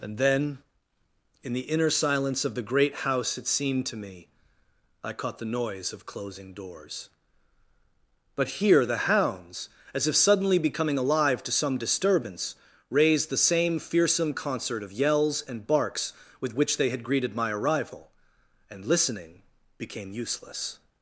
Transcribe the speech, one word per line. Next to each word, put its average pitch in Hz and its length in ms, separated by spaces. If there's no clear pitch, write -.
And 107 160
then 139 400
in 123 100
the 127 180
inner 160 200
silence 139 520
of 120 120
the 120 80
great 139 340
house 131 400
it 120 100
seemed 135 400
to - 80
me 95 320
I 113 100
caught 117 260
the 117 60
noise 110 480
of 101 120
closing 98 480
doors; 90 560
but - 260
here 185 220
the 117 220
hounds, 107 640
as 135 140
if 147 80
suddenly 196 420
becoming 151 400
alive 139 460
to - 80
some 135 260
disturbance, 117 800
raised 151 400
the 131 80
same 170 400
fearsome 165 560
concert 123 480
of 98 100
yells 147 520
and 113 240
barks 139 480
with 123 140
which 143 240
they 135 120
had 123 120
greeted 120 320
my 113 180
arrival, 113 600
and 98 160
listening 107 560
became 104 320
useless. - 680